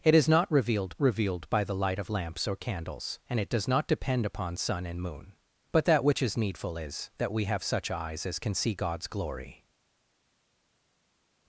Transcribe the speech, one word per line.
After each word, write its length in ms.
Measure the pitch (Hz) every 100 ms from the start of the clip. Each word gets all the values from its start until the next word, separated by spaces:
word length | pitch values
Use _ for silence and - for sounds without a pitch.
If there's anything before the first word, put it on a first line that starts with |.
It 120 | 160
is 120 | 156 143
not 240 | 160 190
revealed 460 | 147 113 107 95 -
revealed 480 | 135 104 101 90 -
by 160 | 110
the 100 | 98
light 220 | 95 95 95
of 140 | 98
lamps 360 | 104 82 80 -
or 80 |
candles, 640 | 98 - 90 82 65 - - _
and 100 | 120
it 100 | 98
does 180 | 120 117
not 200 | 131 -
depend 380 | 160 - 127
upon 320 | 101 - 87 87
sun 280 | - 87
and 160 | 90 85
moon; 320 | 90 73 - - _ _ _
but 140 | 160
that 200 | 151 151
which 160 | 135 139
is 160 | 117 -
needful 400 | 104 87 95 82
is, 320 | 76 - - -
that 160 | 120
we 120 | 107
have 180 | 101 101
such 260 | - 110 -
eyes 380 | 87 82 80 92
as 120 | 87
can 140 | 107
see 220 | 95 117
God's 320 | 98 90 85 -
glory." 580 | 104 82 65 67 - _ _ _ _ _ _ _ _ _ _ _ _ _ _ _ _ _ _